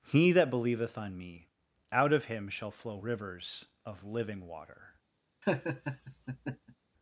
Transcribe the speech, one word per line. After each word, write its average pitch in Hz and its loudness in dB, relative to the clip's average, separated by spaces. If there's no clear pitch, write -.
"He 170 8
that 170 8
believeth 120 0
on 101 -8
Me, 87 -14
out 135 4
of 151 2
him 107 -8
shall 104 -8
flow 104 -10
rivers 98 -8
of 98 -14
living 104 -6
water." - -16